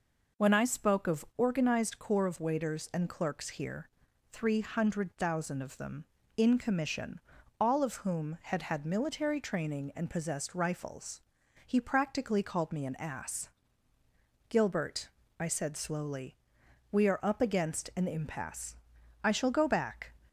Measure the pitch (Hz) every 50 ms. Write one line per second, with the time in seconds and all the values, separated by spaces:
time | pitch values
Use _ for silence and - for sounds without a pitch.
0 | _ _ _ _ _ _ _ _ 208 208 208 208 233 254 - - - 214 196 190
1 | - 180 160 143 - - _ - 240 247 247 269 254 247 240 233 226 220 - -
2 | - - 214 196 190 185 170 - 160 160 160 160 165 156 156 156 - - - 170
3 | 175 170 - - 180 147 143 - - - - - 139 127 131 147 156 _ _ _
4 | _ _ _ _ _ _ - - 226 226 214 214 202 - - 233 220 214 202 202
5 | 202 175 _ - 185 170 165 160 156 - 143 135 131 131 - - 139 139 131 143
6 | 156 _ _ _ _ _ _ - 226 233 247 247 - 233 202 170 156 - - -
7 | - - - - _ - - - - - _ _ 214 233 262 302 285 240 - -
8 | - 190 175 165 151 151 160 - - - - 170 - - 165 147 143 156 180 208
9 | 269 320 - - 302 294 302 294 - - - 175 156 151 147 143 139 143 - -
10 | 170 147 - 170 151 165 147 143 - - - 180 170 175 175 - - - - -
11 | - - - - _ _ _ _ _ _ _ - - - - 254 240 - - 269
12 | 277 - - 277 254 - 220 196 190 - - 180 160 - 165 151 139 131 131 -
13 | 151 160 135 127 - - - - - - _ _ _ _ _ _ _ _ _ _
14 | _ _ _ _ _ _ _ _ _ _ - 226 214 196 175 170 143 - - -
15 | - - _ _ _ _ _ _ 170 165 - - - 147 151 - - - 156 151
16 | 147 147 143 135 131 - - _ _ _ _ _ _ - - _ _ _ - 208
17 | 208 202 190 - - 196 214 - 277 208 190 185 165 156 156 - - - - 185
18 | 180 185 160 160 156 - - - 85 80 - - - - - - _ _ - -
19 | - - - _ - 214 208 - - 254 240 302 311 277 226 175 139 113 - -
20 | - - - - - _